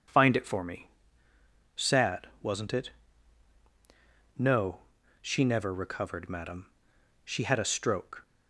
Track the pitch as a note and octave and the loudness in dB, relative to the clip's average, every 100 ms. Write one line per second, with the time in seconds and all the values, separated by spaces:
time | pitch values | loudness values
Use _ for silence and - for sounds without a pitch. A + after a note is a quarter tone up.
0 | _ C#3 C3+ B2 - G2+ F2 - - _ | _ 6 6 4 -2 -6 -6 -12 -16 _
1 | _ _ _ _ _ _ _ - - C3+ | _ _ _ _ _ _ _ -6 2 4
2 | A2 F2+ - - A2 G2+ G#2+ B2+ - - | 2 0 -12 -10 -6 -4 -4 -4 -6 -20
3 | _ _ _ _ _ _ _ _ _ _ | _ _ _ _ _ _ _ _ _ _
4 | _ _ _ - B2+ B2 F#2+ - _ _ | _ _ _ 0 2 4 0 -6 _ _
5 | _ _ - - B2+ A2+ G2 F#2 F2+ - | _ _ -6 0 2 2 -2 -6 -6 -6
6 | G2 F2 F2+ F2 E2+ F2+ - _ _ _ | -6 -6 -8 -10 -8 -12 -14 _ _ _
7 | _ _ - - A#2 B2+ G2 - B2 G2 | _ _ -8 -6 0 0 0 0 0 -2
8 | - - _ _ | -4 -20 _ _